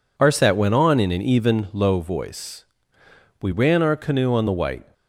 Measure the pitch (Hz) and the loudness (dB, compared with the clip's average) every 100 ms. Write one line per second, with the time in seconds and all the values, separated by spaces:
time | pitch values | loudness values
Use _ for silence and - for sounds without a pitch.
0 | _ _ 143 - 117 98 101 117 160 139 | _ _ 2 4 2 2 2 2 2 2
1 | 95 87 127 127 113 113 98 101 98 92 | 0 0 0 2 2 0 -4 -2 0 0
2 | 82 82 55 - - - _ _ _ _ | -4 -8 -8 -14 -16 -18 _ _ _ _
3 | _ - _ _ 104 90 139 170 160 151 | _ -20 _ _ -6 0 2 2 0 -2
4 | - 135 127 120 107 90 71 62 - _ | -2 -2 0 0 0 -2 -4 -6 -16 _